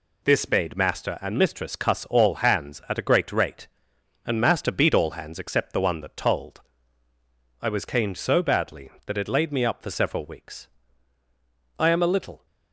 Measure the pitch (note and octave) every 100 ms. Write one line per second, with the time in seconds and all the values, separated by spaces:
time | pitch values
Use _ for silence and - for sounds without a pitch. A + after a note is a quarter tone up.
0 | _ _ - C#3+ - G#2 D#2+ F2+ F#2+ -
1 | - F2 G2 A2+ F#3 - F#2+ - - -
2 | - B2 G#2 E2 B2 G2 C#2+ D2 - A2
3 | G#2 A#2 - G#2 E2+ - - _ _ _
4 | _ _ - A#2 B2 E3 - F#2+ D#3 G2+
5 | E2 E2 D#2 E2 - A#2+ - F#2+ F#2 E2
6 | D2 - B2 E2 D2 - _ _ _ _
7 | _ _ _ _ _ _ A#2 G#2 - B2+
8 | G#2 F#2 - D3+ D#3 G#2+ E2 D2+ C#2 -
9 | - G#2 G2+ C3 D#3+ C#3+ A#2+ - G#2 -
10 | G2+ F2 D2+ D#2 - - - _ _ _
11 | _ _ _ _ _ _ _ - D#3+ E3+
12 | F3 F#3 - E2+ _ _ _